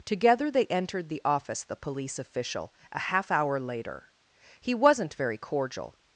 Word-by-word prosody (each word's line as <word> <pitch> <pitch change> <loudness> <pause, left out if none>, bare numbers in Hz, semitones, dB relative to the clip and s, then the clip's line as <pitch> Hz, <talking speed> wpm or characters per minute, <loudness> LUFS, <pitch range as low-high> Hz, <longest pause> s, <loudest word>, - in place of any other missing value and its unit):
Together 235 +7 +5
they 260 -5 +3
entered 180 -2 -2
the 155 -3 -6
office 145 -1 0
the - - -8
police 135 -1 -7
official 125 -2 -6 0.2
a - - -5
half 190 0 0
hour 140 -2 +2
later. 125 -3 -8 0.5
He 250 - -1
wasn't 240 - +6
very 110 - -2
cordial. 130 +1 -5
155 Hz, 155 wpm, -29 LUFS, 135-220 Hz, 0.5 s, wasn't